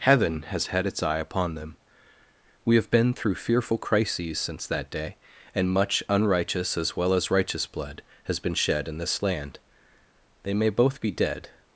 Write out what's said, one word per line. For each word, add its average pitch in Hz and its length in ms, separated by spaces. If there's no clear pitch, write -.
"Heaven 95 460
has 92 200
had 92 200
its - 160
eye 78 160
upon 87 340
them. 78 240
We 117 100
have 110 140
been 120 240
through 101 220
fearful 117 420
crises 95 600
since - 260
that - 240
day, - 280
and 95 160
much 95 400
unrighteous 95 680
as 82 220
well 90 160
as 92 160
righteous 95 380
blood 71 340
has 87 160
been 87 160
shed 76 320
in 78 100
this 82 240
land. 76 380
They 98 140
may 110 140
both 123 320
be 107 100
dead." - 380